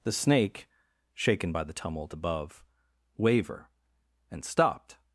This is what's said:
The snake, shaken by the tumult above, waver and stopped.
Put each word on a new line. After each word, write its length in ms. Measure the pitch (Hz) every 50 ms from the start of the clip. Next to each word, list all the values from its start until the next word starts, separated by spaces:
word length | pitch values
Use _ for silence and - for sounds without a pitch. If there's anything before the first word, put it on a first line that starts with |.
| _
The 80 | 113
snake, 560 | 110 - - 139 143 135 107 98 - - - _ _ _ _ _ _ _ _ _ _
shaken 400 | - - 127 107 87 - 87
by 120 | 78 80 80
the 100 | 76
tumult 420 | 82 - - 85 80 78 76 73
above, 540 | - 78 82 85 82 78 76 - - - - _ _ _ _ _ _ _ _ _ _
waver 540 | - 104 113 120 117 95 - - - - _ _ _ _ _ _ _ _ _ _ _ _ _
and 140 | - - -
stopped. 540 | - - - 165 131 - - _ - - _ _ _